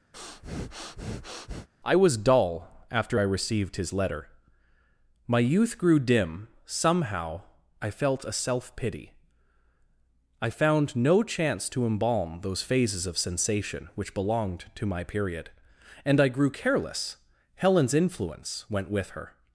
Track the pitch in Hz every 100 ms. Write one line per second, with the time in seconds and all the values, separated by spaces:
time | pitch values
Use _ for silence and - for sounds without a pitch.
0 | _ - - - - - - - - -
1 | - - - - - - - _ 120 170
2 | 190 117 104 131 90 82 - - - 120
3 | 107 117 101 98 - 110 92 - 87 95
4 | 95 76 - - _ _ _ _ _ _
5 | _ _ - 120 120 180 233 - 180 156
6 | 120 120 87 82 107 _ - - 165 180
7 | 123 92 82 82 - _ _ _ 107 -
8 | 143 135 - - - 127 - - 113 87
9 | - _ _ _ _ _ _ _ _ _
10 | _ _ _ _ 113 - 156 151 143 120
11 | 127 190 226 - 156 101 - 131 117 104
12 | 113 113 82 85 95 92 - 131 117 95
13 | 92 82 - 87 - 104 - - - -
14 | 98 - 98 113 101 90 - - 104 87
15 | 87 104 98 82 - - _ _ - -
16 | 143 143 135 123 143 - 262 254 80 -
17 | - - _ _ _ _ 185 190 127 143
18 | 180 - 87 - - - - 104 95 101
19 | 90 78 - _ _